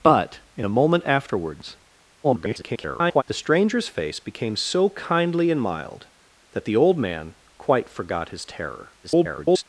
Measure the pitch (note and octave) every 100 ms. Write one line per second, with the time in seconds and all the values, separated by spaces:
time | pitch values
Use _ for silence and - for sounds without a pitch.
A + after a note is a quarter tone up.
0 | D#3+ B2+ F2 - _ - G2+ A2 D#3 E3+
1 | - C#3 - G2+ E2 D2+ - - _ _
2 | _ _ D3 A#2+ - - - - D#2 C2
3 | E3+ D3 - - - D#3+ G#3+ A#3+ - -
4 | D2+ - - - A2+ G#2+ - F3+ G3 -
5 | - E3+ E3+ E3+ E3+ D#3 G#2+ E2 C#2 -
6 | - _ _ _ _ - - G#2+ E3 F3
7 | G2+ E2 D#2+ - _ _ - B2+ - -
8 | F2 E2+ E2 F2+ - - D#2 G1+ - _
9 | - E3 E3 D2 D2+ F#3